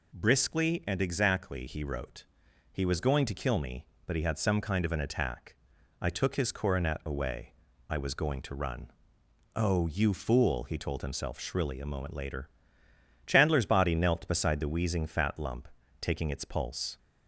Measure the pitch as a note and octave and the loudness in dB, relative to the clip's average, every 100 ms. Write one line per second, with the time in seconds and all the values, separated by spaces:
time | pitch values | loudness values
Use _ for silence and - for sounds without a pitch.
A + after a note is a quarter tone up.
0 | _ F#2+ G2+ C#3 - D#3+ D#3+ E3+ - F#2+ | _ 0 4 4 2 0 0 0 -2 0
1 | F#2 E2+ G2+ F#2 - C2+ B1+ D#2 C#2+ B1+ | 0 2 2 2 -2 -8 -6 -6 -4 -4
2 | - - - _ _ _ _ - F#2 F2 | -6 -16 -20 _ _ _ _ -2 0 2
3 | B2+ D3 C3+ G2+ C3 G#2 C2 B1+ - _ | 4 2 2 0 0 0 -2 -8 -12 _
4 | - E2 D#2+ D2+ - G#2 G#2 F#2 E2 D#2+ | -4 -2 -2 0 2 2 0 0 0 -2
5 | D2 - C2+ A#1+ - _ _ _ _ _ | -2 -4 -6 -8 -16 _ _ _ _ _
6 | F2 - B2+ - A#2+ - G2+ F#2 E2+ D#2 | -4 0 -2 0 -4 -2 0 2 0 -2
7 | - C#2+ C2+ A#1+ A1 _ _ _ - D2+ | -4 -2 -2 -4 -12 _ _ _ -6 -4
8 | C#2 C2+ D2+ C2+ - C#2 C#2 B1 B1+ _ | -4 -4 -2 -4 -6 -6 -6 -6 -12 _
9 | _ _ _ _ _ - G#2 F#2 E2+ D#2+ | _ _ _ _ _ -2 2 2 2 2
10 | G#2+ F#2+ - B2 G#2+ B1+ A#1+ D2+ - C#2 | 2 2 2 4 4 0 -4 -6 -4 -4
11 | C#2 C2 C2 - - F2+ D2+ B1+ C#2+ C#2 | -6 -6 -6 -8 -6 -2 -2 -4 -6 -6
12 | C#2 C#2+ C#2 C2+ - _ _ _ _ _ | -6 -6 -6 -8 -10 _ _ _ _ _
13 | _ _ - C3+ D3+ D3+ G2 G2+ F2+ E2 | _ _ 4 6 6 4 4 4 6 4
14 | F2 E2 - E2+ F2 D2+ D2 D#2+ F2 E2+ | 4 2 0 0 2 0 0 0 0 0
15 | D#2 - D2 - C#2+ A#1+ - - _ _ | -2 0 -2 -2 -6 -6 -12 -20 _ _
16 | - E2 D#2+ C#2 - - B1 - - - | -4 0 -2 -4 -4 -4 -4 -6 -10 -10
17 | _ _ | _ _